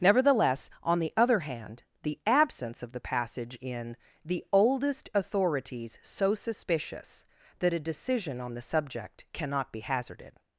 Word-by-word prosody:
Nevertheless, 220 - +5
on 170 +1 +2
the 160 -2 -2
other 235 -1 +5
hand, 120 -5 -9 0.2
the 150 -1 -4
absence 225 - +3
of 120 -1 -9
the 125 - -7
passage 120 +1 -3
in: 120 -2 -7 0.3
the 175 +2 -3
oldest 260 +7 +3
authorities 145 - -1
so 195 0 +2
suspicious, 205 -7 0 0.3
that 180 -1 +2
a 170 - 0
decision 160 - -1
on 125 -1 -7
the 120 - -7
subject 135 -5 -3
cannot 140 -4 -3
be 110 - -7
hazarded. 125 +2 -5
155 Hz, 140 wpm, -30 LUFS, 125-200 Hz, 0.3 s, Nevertheless